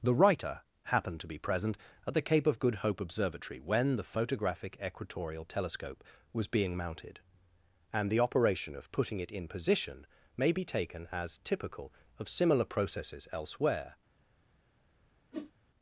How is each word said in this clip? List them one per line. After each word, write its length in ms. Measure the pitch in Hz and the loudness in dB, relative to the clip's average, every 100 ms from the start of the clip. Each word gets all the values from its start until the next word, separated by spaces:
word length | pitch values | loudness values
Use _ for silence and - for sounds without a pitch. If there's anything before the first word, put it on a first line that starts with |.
The 120 | 120 | 4
writer 460 | 123 196 175 78 69 _ _ | 6 6 6 -2 -6 _ _
happened 340 | - 123 - 82 | 0 0 0 -6
to 80 | 85 | -8
be 100 | 82 | -6
present 400 | - 92 107 104 - - - | 0 0 0 -2 -10 -10 -2
at 80 | |
the 80 | 135 | -2
Cape 240 | - 160 147 | 4 4 4
of 100 | 123 | 4
Good 180 | 123 | 2
Hope 240 | 107 107 98 | 2 0 0
Observatory 600 | 90 - 95 78 - 65 | -4 0 0 -2 -10 -10
when 380 | 73 110 135 123 | 0 2 4 2
the 120 | - | 0
photographic 680 | 110 117 117 101 90 98 - | -2 0 0 0 -2 -8 -6
equatorial 640 | 95 - - - 82 80 | -8 -6 -10 -6 -6 -6
telescope 580 | 80 101 90 - 73 67 - - _ | -4 -4 -2 -4 -8 -10 -18 -20 _
was 140 | 117 104 | -4 2
being 280 | 113 95 | 2 2
mounted, 440 | 90 87 80 - - _ _ _ _ _ _ _ | 0 -4 -6 -12 -16 _ _ _ _ _ _ _
and 180 | 107 101 | -2 2
the 80 | 110 | 4
operation 560 | 120 131 113 92 - | 4 6 4 2 -4
of 160 | 71 - | -10 -4
putting 280 | - 127 104 | -2 0 -2
it 120 | 87 | -4
in 160 | 101 85 | -6 -6
position 600 | 90 82 202 - 67 - _ _ - | -2 2 2 0 -8 -18 _ _ 0
may 160 | 139 | 0
be 100 | 170 | 0
taken 420 | 180 110 85 82 85 | -2 -2 -4 -6 -8
as 280 | 90 87 - | -6 -6 -8
typical 520 | - 185 - - 69 _ _ - | -4 -2 -2 -8 -12 _ _ -10
of 120 | 110 | -2
similar 340 | - 175 135 | 4 6 6
processes 640 | 107 - 98 - - 71 - | 4 0 0 -2 -6 -10 -8
elsewhere. 600 | 82 76 - 143 92 69 - _ _ _ _ _ _ _ _ _ _ _ _ _ 311 302 _ _ _ | -6 -6 0 0 0 -6 -16 _ _ _ _ _ _ _ _ _ _ _ _ _ -12 -12 _ _ _